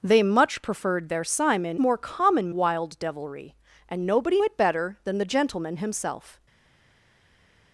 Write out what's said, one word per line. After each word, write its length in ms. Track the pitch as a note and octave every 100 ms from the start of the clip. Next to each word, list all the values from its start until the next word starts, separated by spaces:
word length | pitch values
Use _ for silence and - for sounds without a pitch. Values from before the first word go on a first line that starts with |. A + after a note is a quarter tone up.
They 200 | F#3 A3
much 400 | G3 A3 D4+ -
preferred 460 | - G3 F#3+ F3+ D#3+
their 140 | E3
Simon 540 | E3 - D4+ G#3 F3 E3+
more 200 | B3+ A#3+
common 520 | - - F#4+ E4 F3+
wild 440 | F3 F3 E3 E3 D#3
devilry, 540 | D#3+ D3 D3 C#3+ D#3+ _ _ - _
and 180 | F3+ F3+
nobody 340 | A3 D4 F#4
it 140 | G#4+ -
better 400 | F#3+ E3 F3 G3+
than 140 | - G3
the 80 | G3
gentleman 520 | C4 C#4+ F#3 D#3+ E3
himself. 640 | G#3+ G#3 E3 A#2 - - _ _ _ _ _ _ _ _ _ _ _ _ _